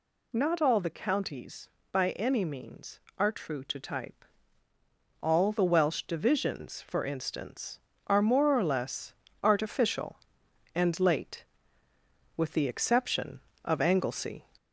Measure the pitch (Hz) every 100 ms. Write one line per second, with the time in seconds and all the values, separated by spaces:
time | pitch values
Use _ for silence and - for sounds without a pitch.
0 | _ _ _ 226 294 339 294 220 170 -
1 | - 202 196 135 85 - - _ _ 196
2 | 185 - 233 262 170 139 131 - - -
3 | _ - 208 214 - 147 135 139 - 143
4 | 120 _ - _ _ _ _ _ _ _
5 | _ _ 156 160 196 214 180 170 151 -
6 | - 160 208 302 151 95 78 - - 165
7 | 131 139 - - - - - - _ _
8 | - 202 214 262 294 269 175 131 127 -
9 | - _ _ _ - 202 214 - 220 -
10 | - - _ _ _ _ _ 175 175 165
11 | 185 151 - - _ _ _ _ _ _
12 | _ _ _ - 160 - 139 - - 240
13 | - - - 131 _ _ - 151 147 190
14 | 120 - 117 113 _ _ _